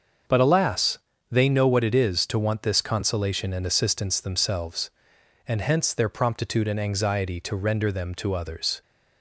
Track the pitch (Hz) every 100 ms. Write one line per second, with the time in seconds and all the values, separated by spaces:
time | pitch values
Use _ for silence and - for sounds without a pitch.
0 | _ _ _ 127 131 180 165 95 - -
1 | _ _ _ 120 135 135 131 123 113 123
2 | 113 87 - 113 107 107 110 98 - 110
3 | - 110 101 95 98 92 90 - 113 -
4 | 98 - 98 92 - 92 82 - - _
5 | _ _ _ _ - 110 101 160 - -
6 | 110 - 120 113 - 117 107 104 104 98
7 | 104 101 95 87 - 98 104 110 107 95
8 | 90 87 104 90 82 80 - - _ _
9 | _ _